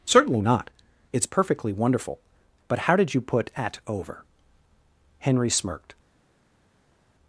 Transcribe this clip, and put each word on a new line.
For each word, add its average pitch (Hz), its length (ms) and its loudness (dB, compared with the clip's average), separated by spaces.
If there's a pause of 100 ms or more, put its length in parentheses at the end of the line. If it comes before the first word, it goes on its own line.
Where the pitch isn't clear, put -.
"Certainly 233 380 4
not. 113 300 0 (420)
It's 123 140 0
perfectly 160 440 0
wonderful. 110 480 -2 (480)
But 123 120 -2
how - 160 4
did 196 180 0
you 131 80 2
put 113 360 -2
at 113 280 -6
over?" 95 380 -8 (960)
Henry 123 300 0
smirked. - 440 -6 (1400)